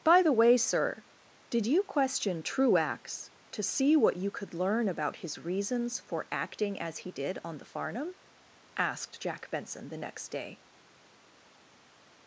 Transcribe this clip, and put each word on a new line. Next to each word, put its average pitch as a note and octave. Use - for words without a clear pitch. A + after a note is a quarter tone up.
"By F4+
the D#4+
way, A#3
sir, F3
did A3+
you D#4+
question A#3+
Truax E3+
to -
see C#4
what A3+
you G3
could -
learn G3+
about D3+
his -
reasons G3
for -
acting F#3+
as E3
he -
did D3+
on D#3+
the -
'Farnum'?" F#3+
asked -
Jack E3+
Benson -
the D#3+
next -
day. -